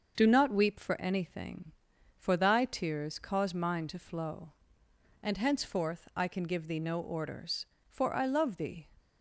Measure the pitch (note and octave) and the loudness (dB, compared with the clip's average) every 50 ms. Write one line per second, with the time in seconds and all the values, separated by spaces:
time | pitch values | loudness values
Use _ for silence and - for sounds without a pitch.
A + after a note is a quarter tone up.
0 | _ _ _ - A3 A3 A#3 C4 C#4+ C4+ G3+ G3+ G#3 G#3 G#3 - - - F3+ - | _ _ _ 6 6 8 8 8 6 4 4 2 2 2 2 -4 -4 -4 -4 -2
1 | - F#3 F#3+ G3 F3 - - - F2+ - - - - D#3 - _ _ _ _ _ | -2 -2 -2 -2 -2 -6 -8 -10 -10 -10 -10 -12 -14 -18 -20 _ _ _ _ _
2 | _ - _ _ - - F#3 E3 F#3 G3 G#3+ A#3+ C4 - - - F3+ D#3+ D3+ D3 | _ -20 _ _ 0 0 2 4 4 4 4 4 2 0 -4 -4 -4 -4 -2 -4
3 | D3 D#3 - - - - G3+ G3 G3 F#3+ E3+ F3 E3+ F3 F3 E3+ D#3+ D3+ - F3 | -6 -6 -8 -10 -8 -4 -2 0 0 0 -2 -2 -2 -2 -2 -2 -4 -6 -8 -12
4 | - - - E3 D#3+ D#3 D#3 - - D#3 _ _ _ _ _ _ _ _ _ _ | -12 -8 -8 -6 -6 -6 -8 -10 -14 -18 _ _ _ _ _ _ _ _ _ _
5 | _ _ _ _ - G#3 G3+ F3+ G#3+ - - - - - - F#3+ E3 D#3 E3+ - | _ _ _ _ -4 -4 -2 2 2 2 2 2 -2 -2 -2 0 0 0 -4 -6
6 | - - _ F3+ F3+ F3+ - G3 F3 D#3+ F3+ E3+ D#3+ D#3 E3 D#3 D#3+ E3 E3 E3+ | -12 -10 _ -2 -2 0 0 -4 -2 0 -2 -2 -2 -4 -4 -2 -2 -2 -2 -2
7 | - - F3+ D#3+ D#3 D3 C#3 B2+ - E3 - - - _ _ _ _ _ _ - | -4 -4 -4 -4 -4 -6 -8 -10 -6 -6 -6 -6 -6 _ _ _ _ _ _ -2
8 | C4 - - - C4 C4 C4+ D4+ D#4+ C4+ F#3 - D#3+ A#2 - E3+ - - - - | -2 0 2 0 0 2 2 2 2 2 0 -4 -4 -6 -6 -10 -16 -18 -20 -20
9 | _ _ _ _ | _ _ _ _